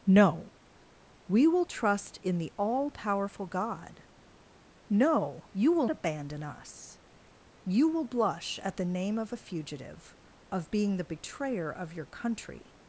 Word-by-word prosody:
"No; 200 0 +7 0.7
we 220 - +7
will 350 +2 +5
trust 205 -9 -1
in 185 -2 0
the 165 -2 -4
all 245 +8 +1
powerful 200 -3 -3
God! 185 +5 -5 0.9
No; 265 +10 +3
you 240 - +5
will 330 - +3
abandon 150 - -4
us! 145 -1 -12 0.7
You 225 +12 +4
will 320 0 0
blush 235 -5 -1
at 195 - -4
the 185 - -2
name 185 +5 -1
of 220 -1 -5
a - - -4
fugitive, 155 - -10 0.3
of 185 -4 -4
being 205 -2 +1
the 180 - -3
betrayer 170 - -5
of 175 -2 -9
your 160 -4 -9
country. 235 - -7
200 Hz, 140 wpm, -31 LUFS, 180-235 Hz, 0.9 s, No